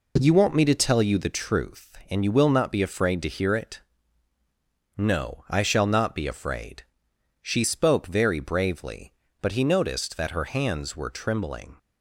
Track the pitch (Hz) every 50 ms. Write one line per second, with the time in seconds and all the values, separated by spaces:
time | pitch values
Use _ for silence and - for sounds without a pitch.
0 | _ _ _ - 127 147 165 185 202 - - 151 156 143 139 - - - 127 117
1 | 110 104 101 92 82 87 - - - - 117 85 60 - - - - _ - -
2 | - - 92 98 98 101 104 135 147 151 135 131 113 80 - 101 95 90 - -
3 | 95 90 92 87 82 78 - - 95 95 104 113 - _ - - _ _ _ _
4 | _ _ _ _ _ _ _ _ _ _ _ _ _ _ _ _ _ _ _ -
5 | 101 110 98 76 64 57 - - _ - - 98 104 - - 113 101 104 104 110
6 | 113 - - - 76 67 - - - 73 65 57 55 50 - - - _ _ _
7 | _ _ _ _ _ _ _ _ _ - - 120 113 - - _ - 160 143 101
8 | - - 85 104 117 110 87 73 67 - 85 90 95 95 82 - - 64 53 50
9 | - - _ _ _ _ _ _ - 101 101 123 131 143 175 190 160 82 64 -
10 | - - - - 80 78 82 85 78 - - 131 139 123 85 73 71 71 - 78
11 | 71 65 - - - 113 110 107 98 76 65 57 50 - 78 _ _ _ _ _